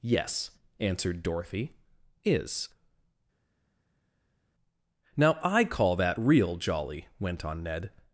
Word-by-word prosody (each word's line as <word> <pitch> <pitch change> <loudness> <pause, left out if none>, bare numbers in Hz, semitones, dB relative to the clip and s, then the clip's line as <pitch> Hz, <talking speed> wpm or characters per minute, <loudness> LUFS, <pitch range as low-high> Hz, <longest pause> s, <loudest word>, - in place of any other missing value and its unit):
"Yes," 120 0 -1 0.2
answered 90 -4 -2
Dorothy. 85 -1 -5 0.5
"is." - - 0 2.5
"Now 155 +2 +5
I 220 +6 +5
call 90 - +2
that 90 -1 +2
real 115 - +5
jolly," 85 - -4
went 90 -5 -5
on 80 +2 -6
Ned. 80 -1 -6
90 Hz, 95 wpm, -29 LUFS, 85-120 Hz, 2.5 s, Now